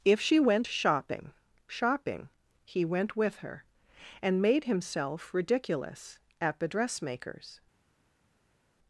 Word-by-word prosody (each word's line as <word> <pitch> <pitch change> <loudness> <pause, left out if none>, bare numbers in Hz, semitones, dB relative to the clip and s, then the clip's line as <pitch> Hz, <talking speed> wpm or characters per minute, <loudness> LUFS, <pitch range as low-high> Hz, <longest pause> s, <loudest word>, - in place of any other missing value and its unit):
If 205 +2 +7
she 315 +6 +5
went 235 -4 +5
shopping - - 0 0.3
shopping, 270 +4 -2 0.3
he 180 -2 -1
went 190 +6 -2
with 210 -2 0
her - - -12 0.6
and 190 0 +2
made 245 +7 +4
himself 170 - -3
ridiculous 210 +8 -2 0.2
at 155 -2 -1
the 165 - -1
dressmaker's. 165 - -5
200 Hz, 110 wpm, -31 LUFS, 170-235 Hz, 0.6 s, If